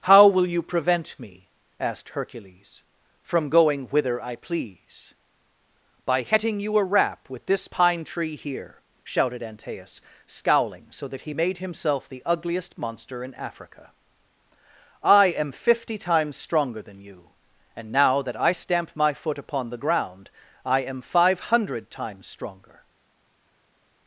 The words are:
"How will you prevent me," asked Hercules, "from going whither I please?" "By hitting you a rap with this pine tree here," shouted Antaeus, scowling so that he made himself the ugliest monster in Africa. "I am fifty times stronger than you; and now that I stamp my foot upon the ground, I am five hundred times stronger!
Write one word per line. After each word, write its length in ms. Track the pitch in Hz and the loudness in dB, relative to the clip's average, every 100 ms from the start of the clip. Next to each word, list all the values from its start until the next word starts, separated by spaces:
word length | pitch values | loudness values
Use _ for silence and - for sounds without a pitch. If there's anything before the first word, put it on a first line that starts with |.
"How 200 | - 196 208 | 8 10 10
will 200 | 185 180 | 6 0
you 160 | 175 | -2
prevent 560 | 165 175 147 175 151 - | -2 -2 0 0 -2 -10
me," 320 | 107 90 _ _ _ _ | -16 -16 _ _ _ _
asked 300 | 127 107 - | -4 -4 -6
Hercules, 760 | 147 127 120 95 90 - - _ _ _ _ | -8 -8 -10 -16 -20 -16 -16 _ _ _ _
"from 280 | - 170 147 | -2 -2 4
going 360 | 165 160 143 | 4 4 0
whither 340 | 120 147 131 120 | 0 0 0 -4
I 160 | 120 | -6
please?" 800 | 120 - 170 117 87 _ - - - _ _ _ _ _ _ _ _ | -10 -6 -6 -6 -12 _ -8 -8 -12 _ _ _ _ _ _ _ _
"By 180 | - 131 | -2 -2
hitting 360 | 117 214 220 208 | 0 0 0 -4
you 160 | 208 208 | 0 0
a 60 | |
rap 460 | 190 196 120 90 - | 2 2 0 -4 -14
with 160 | 131 | -12
this 220 | - 190 | -2 0
pine 400 | - - 175 175 | 0 2 2 2
tree 320 | 151 - 160 147 | -6 -6 -6 -6
here," 440 | 147 127 87 - _ _ | -8 -8 -10 -18 _ _
shouted 400 | - 170 131 120 | -4 0 0 -2
Antaeus, 580 | 113 107 - 104 92 - - - | -10 -10 -10 -10 -8 -12 -12 -20
scowling 680 | - - 180 147 117 90 - | -2 0 4 4 2 -6 -12
so 160 | - 135 | -10 -8
that 140 | 131 | -8
he 120 | 156 | -8
made 260 | 147 180 185 | -2 -2 -2
himself 520 | 185 165 160 139 - | -6 -2 0 0 -4
the 120 | 131 160 | -8 -2
ugliest 500 | 170 170 175 - - | -2 0 -4 -4 -6
monster 480 | 120 113 - 123 | -8 -6 -10 -8
in 100 | 127 123 | -10 -10
Africa. 580 | 127 - 90 - 80 _ _ _ _ _ _ _ _ _ _ _ | -12 -12 -18 -20 -20 _ _ _ _ _ _ _ _ _ _ _
"I 260 | 165 202 190 | 6 6 6
am 220 | 147 147 | 2 -4
fifty 460 | - - 233 - 220 | 0 2 2 0 -6
times 400 | 175 165 151 139 | 0 2 2 -4
stronger 460 | - 160 135 110 | 0 0 0 -4
than 180 | 104 98 | -12 -16
you; 300 | 101 92 85 _ _ _ _ | -18 -20 -20 _ _ _ _
and 160 | - 110 | -14 -2
now 300 | 127 143 139 | 2 4 2
that 160 | 127 113 | -2 0
I 160 | 143 | 0
stamp 460 | 185 - 175 170 151 | 2 0 -2 -2 0
my 180 | 151 | 0
foot 240 | 139 165 139 | 0 -6 -6
upon 320 | - 139 120 | -4 -4 -4
the 140 | 117 | -4
ground, 480 | 143 165 101 92 95 _ - _ 131 | 0 0 -2 -10 -20 _ -20 _ 0
I 140 | 135 | 0
am 220 | 131 131 | 0 -8
five 360 | - 175 180 190 | 0 4 4 2
hundred 540 | - 233 190 123 104 | 0 0 0 -6 -8
times 340 | - 117 98 - | -8 -8 -8 -10
stronger! 560 | - 117 95 - - _ _ _ _ _ _ _ _ _ _ _ _ | -8 -8 -10 -20 -20 _ _ _ _ _ _ _ _ _ _ _ _